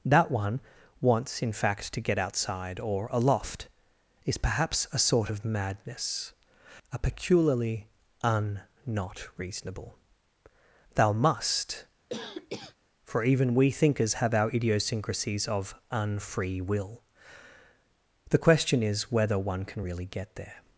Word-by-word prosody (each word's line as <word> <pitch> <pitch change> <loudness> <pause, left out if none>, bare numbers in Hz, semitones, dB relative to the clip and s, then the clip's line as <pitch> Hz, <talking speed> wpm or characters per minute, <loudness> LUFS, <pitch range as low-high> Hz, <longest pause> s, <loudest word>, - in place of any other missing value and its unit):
That 155 +4 +6
one 115 +1 -1 0.4
wants 125 0 +2
in 120 - -1
fact 100 -2 -1
to 125 - -4
get 105 -2 0
outside, 95 -1 -2
or 100 -1 -3
aloft, 125 +2 +1 0.6
is - - 0
perhaps - - +1
a - - -2
sort 110 -2 +4
of 105 +1 -6
madness, 100 -2 -4 0.6
a - - -5
peculiarly 120 - +2 0.3
un 105 -4 0 0.2
not 100 -3 -6
reasonable 95 +1 -9 1.0
"thou 105 -1 +5
must", 110 - +1 1.2
for - - -2
even 130 -1 +4
we 135 +1 +6
thinkers 130 -7 +3
have 120 -2 +1
our 110 +1 +3
idiosyncrasies 105 -2 0
of 100 -3 -4 0.2
"unfree 105 -4 -3
will": 105 +4 -4 1.3
the - - +6
question 160 -6 +5
is 105 +1 -1
whether 110 -3 +3
one 95 -1 -3
can 105 - -9
really 90 -2 -6
get 95 0 -10
there. - - -13
110 Hz, 120 wpm, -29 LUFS, 100-120 Hz, 1.3 s, That